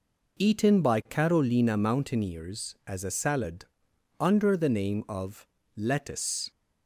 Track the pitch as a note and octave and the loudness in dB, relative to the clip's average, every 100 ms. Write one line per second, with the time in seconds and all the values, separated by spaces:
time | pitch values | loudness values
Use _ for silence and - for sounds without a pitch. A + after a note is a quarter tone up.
0 | _ _ _ _ G3+ G#3+ G#3 G3+ C#3+ A2 | _ _ _ _ 0 4 4 6 4 2
1 | - - D#3+ E3+ C3 B2 A#2+ G#2 G#2+ B2+ | -2 -2 2 2 4 2 2 2 0 0
2 | C3+ A#2+ G2 E2 E2+ A2 - - - F#2+ | -2 -4 -4 -6 -12 -12 -14 -14 -10 -8
3 | F#2 - C#3+ C#3+ F2 F2 - _ _ _ | -6 -4 -2 -2 -4 -8 -20 _ _ _
4 | _ _ E3 G#3 G3+ F#3+ D#3 G#2+ G2 G#2 | _ _ 2 4 2 2 2 2 0 -2
5 | - G2 F#2+ G2+ _ _ _ - A2 C#3+ | -4 -8 -8 -12 _ _ _ -6 -2 -2
6 | - D#2 - - - _ _ _ | -4 -8 -6 -6 -8 _ _ _